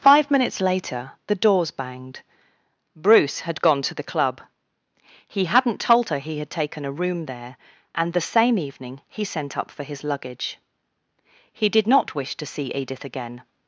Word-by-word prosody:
Five 285 +1 +8
minutes 265 -3 +2
later 185 -9 -1 0.2
the 210 - +2
doors 190 -4 +3
banged. 130 -1 -9 0.7
Bruce 160 -3 +5
had 165 -2 -5
gone 150 -5 +4
to - - -1
the - - -6
club. - - -1 0.9
He 195 -2 -1
hadn't 240 +3 +3
told 235 -1 +4
her 150 - 0
he 150 +2 -6
had 150 - -7
taken 150 -2 -4
a 140 - -3
room 175 +1 -3
there, 125 0 -10 0.4
and 165 +1 0
the 175 - +1
same 230 +6 +3
evening 135 -4 -7
he 215 - -4
sent 150 -7 -5
up - - -3
for 145 - -9
his 145 0 -9
luggage. 140 -4 -4 0.9
He 215 - +1
did 220 0 +3
not 255 - +4
wish 140 -2 -4
to 150 - -6
see 140 -3 -6
Edith 135 -1 -5
again. 125 -3 -8
155 Hz, 175 wpm, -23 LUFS, 135-205 Hz, 0.9 s, Five